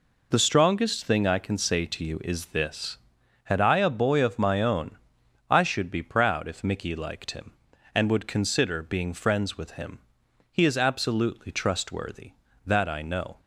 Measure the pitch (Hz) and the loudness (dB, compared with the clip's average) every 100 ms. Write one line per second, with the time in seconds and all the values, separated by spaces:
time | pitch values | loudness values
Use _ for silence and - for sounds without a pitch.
0 | _ _ _ 120 - 147 165 202 226 - | _ _ _ 2 4 6 6 4 -2 -4
1 | - 107 101 95 - 104 - 87 85 - | 0 2 4 2 0 -4 0 0 -2 -6
2 | 80 80 - 87 85 80 76 - - - | -4 -4 -4 -4 -4 -4 -4 -6 -12 -12
3 | _ _ _ _ - 98 107 165 196 110 | _ _ _ _ -4 2 4 4 0 0
4 | 123 147 123 107 101 98 113 92 78 - | 2 2 2 2 0 2 2 0 -4 -12
5 | _ _ _ _ _ 156 180 - 90 95 | _ _ _ _ _ 2 2 -4 -4 -6
6 | - 113 117 78 80 - 98 98 85 80 | -2 2 2 0 -6 -4 -2 -2 -4 -6
7 | 78 78 - - - _ _ _ _ 110 | -8 -10 -12 -12 -16 _ _ _ _ 0
8 | 110 110 - 107 101 - 113 82 80 92 | 2 2 0 -2 0 0 0 -2 -4 -4
9 | 87 87 110 104 98 - 82 - - - | -4 -2 0 2 0 -6 -12 -10 -12 -14
10 | _ _ _ _ _ - 165 127 127 131 | _ _ _ _ _ 2 2 4 0 0
11 | - 110 117 - - - 101 92 - 82 | -2 2 0 -2 -8 -2 0 -2 -4 -8
12 | - - - _ _ _ 90 104 87 76 | -8 -12 -20 _ _ _ 0 2 2 -4
13 | 80 90 85 - | -4 -4 -6 -12